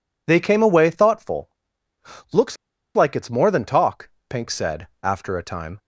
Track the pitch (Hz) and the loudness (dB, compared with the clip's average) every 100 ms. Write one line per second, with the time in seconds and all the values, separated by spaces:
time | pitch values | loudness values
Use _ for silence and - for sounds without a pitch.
0 | _ _ - 170 - 208 220 170 165 - | _ _ 0 0 4 2 4 4 4 4
1 | 214 220 - 78 - _ _ _ _ _ | 2 2 -6 -8 -8 _ _ _ _ _
2 | - - _ 170 262 - _ _ _ 214 | -20 -20 _ 0 0 -8 _ _ _ 0
3 | 151 131 - 117 190 180 104 147 151 - | 0 0 -6 0 0 0 0 0 0 -4
4 | - _ _ 123 117 - 87 78 - _ | -20 _ _ -10 -8 -6 -6 -6 -14 _
5 | 92 98 - 90 - 90 80 98 | -6 -4 -6 -8 -8 -12 -12 -14